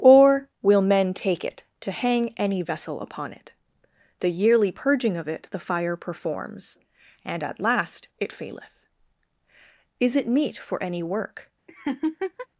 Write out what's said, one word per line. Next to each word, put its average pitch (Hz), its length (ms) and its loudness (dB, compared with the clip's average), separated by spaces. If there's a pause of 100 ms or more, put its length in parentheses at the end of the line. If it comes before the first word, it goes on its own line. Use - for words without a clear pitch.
Or 269 480 8 (140)
will 202 180 4
men 190 320 2
take 180 320 -4
it - 180 -10 (180)
to - 100 -8
hang 240 440 -2
any 196 280 -2
vessel 156 360 -4
upon - 320 -10
it? - 220 -20 (680)
The 180 120 0
yearly 208 400 4
purging 247 440 0
of 160 120 -6
it 156 240 -10
the 190 80 -8
fire 175 360 -4
performs; - 840 -8 (440)
and 170 200 -8
at - 180 -8
last 202 460 -2 (120)
it - 140 -6
faileth. - 540 -14 (1120)
Is 247 160 2
it 277 120 2
meet 254 300 0
for - 240 -8
any 175 220 -6
work? - 480 -8 (1080)